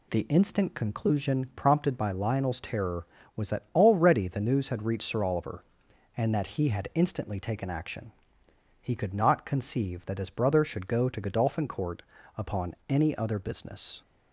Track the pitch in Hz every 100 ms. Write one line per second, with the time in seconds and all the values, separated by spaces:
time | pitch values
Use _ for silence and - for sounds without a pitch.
0 | _ 113 104 151 202 - 190 - 107 -
1 | - 147 139 131 127 - 139 147 147 127
2 | 107 92 104 135 135 120 - 110 92 87
3 | - - - - 107 107 _ 156 214 190
4 | 175 135 90 104 107 139 135 113 107 113
5 | - 113 104 98 - - _ _ _ _
6 | _ - 113 107 95 - 151 101 98 160
7 | 175 - - 98 - 107 92 82 - -
8 | 110 _ _ _ _ _ _ _ - 117
9 | 101 101 113 151 - 139 - 127 95 87
10 | - 98 95 - 127 156 151 104 95 117
11 | 127 113 98 110 135 - 147 - 87 85
12 | _ - - - 104 98 90 - - 143
13 | 156 - 110 107 - - - - - -
14 | _ _ _